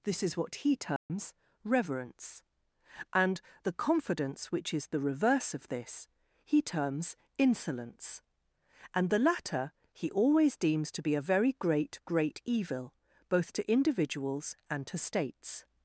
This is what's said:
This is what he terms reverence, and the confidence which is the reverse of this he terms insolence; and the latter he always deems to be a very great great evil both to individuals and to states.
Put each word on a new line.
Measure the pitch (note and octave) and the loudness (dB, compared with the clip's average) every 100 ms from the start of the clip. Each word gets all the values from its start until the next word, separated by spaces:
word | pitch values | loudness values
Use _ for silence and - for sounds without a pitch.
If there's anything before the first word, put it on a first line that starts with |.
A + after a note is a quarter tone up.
This | - F#3+ | -4 -2
is | F#3 | -2
what | E3+ D#3+ | -2 -6
he | - C#4+ | -2 0
terms | C#4 - C#3 - F#3 - _ _ _ | 0 -2 -6 -4 -8 -8 _ _ _
reverence, | G#3 B3+ F3 C3 B2+ - - - _ _ _ _ _ - - | -2 0 0 -6 -6 -14 -18 -18 _ _ _ _ _ -18 -2
and | F#3 F#3 F#3+ - - | 2 2 0 -6 -6
the | G3 | -6
confidence | - - E4 - E3 C#3 - - | -2 0 0 0 -2 -2 -6 -4
which | F3 - | -4 -2
is | D#3 - | -4 -2
the | D3+ | -2
reverse | C#3 C#3 A3 C4+ - | 0 2 2 2 -2
of | D#3 - | -8 -6
this | B2 A#2 - - _ _ _ _ | -8 -8 -16 -20 _ _ _ _
he | D4+ | 2
terms | - E3 C#3 C#3 E3+ - _ - | 2 -2 0 -2 -6 -12 _ 2
insolence; | C4+ A3+ - B2 A#2+ - - - _ _ _ _ _ _ - | 4 4 -2 -6 -8 -14 -16 -18 _ _ _ _ _ _ -4
and | F3+ F3+ | 0 2
the | G#3+ | 4
latter | C#4+ F4 - C3+ C3+ _ _ | 4 2 -4 -4 -4 _ _
he | - E3 | -6 -4
always | F#3+ B3+ D#4 D4+ - | 2 4 6 4 4
deems | D#3+ D#3 D#3 | 2 2 -2
to | - | -4
be | D3+ D3 | 0 0
a | C#3+ | 2
very | F#3+ B3 - | 2 2 2
great | E3+ D3+ D3+ - - | 0 2 0 -8 -2
great | E3 D#3 - - | 0 0 -4 -4
evil | A#3 F3+ B2+ B2 _ _ _ _ | -2 -2 -6 -8 _ _ _ _
both | F3+ E3+ | 0 0
to | - - | -2 2
individuals | A#3+ C#4 A3+ D3 D3 C3+ C#3+ - - _ | 4 4 2 0 0 -4 -4 -6 -14 _
and | D3 C3+ | -6 -6
to | F3 | -8
states. | - G3+ C#3 - - - - _ | -4 -2 -2 -6 -18 -18 -20 _